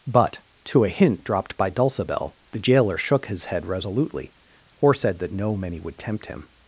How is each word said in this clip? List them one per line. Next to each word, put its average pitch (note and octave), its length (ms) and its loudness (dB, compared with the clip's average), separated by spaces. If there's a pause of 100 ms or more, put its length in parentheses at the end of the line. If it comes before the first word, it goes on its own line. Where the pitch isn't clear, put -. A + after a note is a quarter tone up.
"But, A#2 340 2 (240)
to B2+ 180 4
a G2 60 2
hint F#2+ 340 2
dropped - 340 -4
by F#2+ 120 0
Dulcibel, F2+ 680 -2 (160)
the - 80 -8
jailer A#2+ 380 4
shook - 280 0
his G2 200 -6
head F2 200 -4
resolutely, F#2 680 -4 (460)
or C#3+ 140 6
said G2 260 0
that F2 120 -4
no G#2 240 -2
many F2+ 240 -6
would D#2+ 220 -12
tempt G#2+ 280 -8
him." - 220 -14 (180)